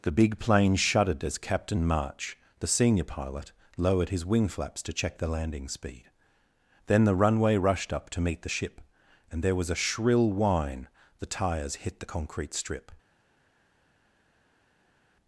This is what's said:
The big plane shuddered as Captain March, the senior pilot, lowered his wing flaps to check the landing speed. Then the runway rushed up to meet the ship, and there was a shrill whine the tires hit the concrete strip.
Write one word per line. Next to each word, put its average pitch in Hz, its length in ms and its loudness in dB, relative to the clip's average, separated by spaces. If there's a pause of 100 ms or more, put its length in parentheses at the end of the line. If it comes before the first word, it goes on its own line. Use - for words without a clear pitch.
The 90 80 0
big 110 280 4
plane 101 380 6
shuddered 95 460 2
as 76 140 -4
Captain 82 480 -2
March, 76 520 -2 (220)
the 85 80 -4
senior 113 360 2
pilot, 69 480 -10 (260)
lowered 90 320 2
his 87 160 -4
wing 107 220 2
flaps - 360 -6
to 82 100 -8
check - 260 -6
the 85 100 -2
landing 80 400 -4
speed. 62 360 -14 (840)
Then 107 180 6
the 101 100 4
runway 107 440 4
rushed 95 340 0
up 76 180 -6
to 87 120 -4
meet 85 200 -2
the - 80 -10
ship, - 320 -8 (520)
and 80 120 -6
there 95 120 2
was 90 140 -2
a 87 60 -2
shrill 117 560 0
whine 82 560 0 (320)
the 95 60 -8
tires 82 500 -4
hit - 240 -10
the - 60 -10
concrete 78 480 -8
strip. - 400 -10 (2250)